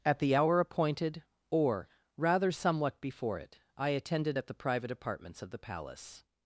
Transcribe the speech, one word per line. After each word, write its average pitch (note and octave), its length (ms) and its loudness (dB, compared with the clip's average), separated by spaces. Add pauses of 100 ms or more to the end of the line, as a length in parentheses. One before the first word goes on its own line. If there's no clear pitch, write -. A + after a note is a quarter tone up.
At D3 160 2
the C#3 160 4
hour D#3+ 260 4
appointed, D#3+ 640 0 (260)
or, B2+ 400 2 (260)
rather, F3+ 360 2
somewhat D#3 500 0
before A#2+ 380 -4
it, - 200 -16 (180)
I C#3+ 120 -2
attended D3 500 0
at C3 100 -4
the - 60 -12
private B2 380 -2
apartments G2 500 -8
of F#2 100 -10
the - 80 -12
palace. - 640 -12 (220)